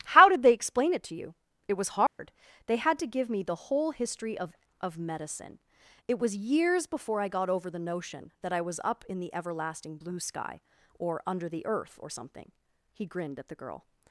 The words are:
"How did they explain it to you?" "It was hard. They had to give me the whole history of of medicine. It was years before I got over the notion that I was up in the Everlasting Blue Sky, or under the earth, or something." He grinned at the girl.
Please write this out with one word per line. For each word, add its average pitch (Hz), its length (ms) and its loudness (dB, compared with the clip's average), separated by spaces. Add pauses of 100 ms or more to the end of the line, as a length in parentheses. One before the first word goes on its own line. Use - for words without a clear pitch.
"How 359 220 12
did 370 140 4
they 240 120 10
explain 277 400 0
it - 100 -2
to - 120 -10
you?" 160 200 -12 (320)
"It 202 80 0
was 190 140 -2
hard. - 420 0 (340)
They 233 120 2
had 311 200 2
to 320 100 -4
give 247 220 -2
me 202 140 0
the 170 260 -6
whole 302 220 2
history 226 440 -6
of 170 200 -8 (260)
of 170 160 -6
medicine. 160 640 -8 (480)
It 247 100 0
was 202 180 0
years 311 520 2
before 220 340 -2
I 202 60 0
got 185 240 0
over 180 180 0
the 170 80 -8
notion 170 540 -6 (100)
that 180 100 -4
I 180 100 0
was 170 220 -4
up 226 240 -2
in 185 120 -6
the 175 120 -6
Everlasting 160 680 -6
Blue 170 240 -8
Sky, - 400 -8 (360)
or 170 300 -4
under 175 220 -4
the 160 180 -6
earth, - 340 -4
or - 100 -12
something." - 420 -14 (420)
He 208 140 -10
grinned 151 320 -8
at 135 80 -16
the 160 80 -14
girl. 107 320 -14 (240)